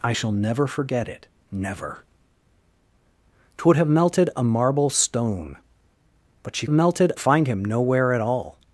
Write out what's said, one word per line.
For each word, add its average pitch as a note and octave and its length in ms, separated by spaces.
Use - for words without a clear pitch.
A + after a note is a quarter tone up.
I A#2+ 100
shall A2+ 200
never A2 360
forget C3 400
it, - 200
never! F#2+ 520
'Twould E3 180
have D#3+ 120
melted E3+ 480
a B2+ 80
marble C3 460
stone! G2 680
But - 120
she - 140
melted E3+ 480
find D3 280
him G2+ 160
nowhere B2 500
at A#2+ 80
all." A2 360